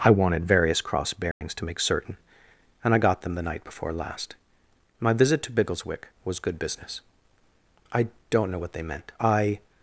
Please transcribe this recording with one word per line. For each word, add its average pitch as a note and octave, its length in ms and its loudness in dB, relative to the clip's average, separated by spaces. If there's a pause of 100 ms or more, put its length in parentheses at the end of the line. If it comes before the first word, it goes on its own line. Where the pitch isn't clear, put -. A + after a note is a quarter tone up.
"I A2+ 60 8
wanted F2+ 380 4
various E2+ 340 4
cross - 320 -4
bearings E2+ 420 -8
to - 100 -8
make E2+ 140 -8
certain, - 380 -4 (680)
and A2+ 100 4
I A#2 40 6
got G#2 240 4
them F2 140 -6
the F2 80 -4
night E2 200 -6
before - 300 -8
last. - 420 -10 (640)
My A2+ 140 2
visit C3+ 300 4
to - 80 -10
Biggleswick F#2 560 -2 (160)
was F#2 160 -4
good E2+ 180 -4
business." - 440 -8 (880)
"I A#2+ 160 0 (220)
don't G#2+ 200 2
know F#2 100 -4
what E2+ 120 -8
they E2 120 -8
meant," D#2 360 -10
I G#2+ 400 2 (240)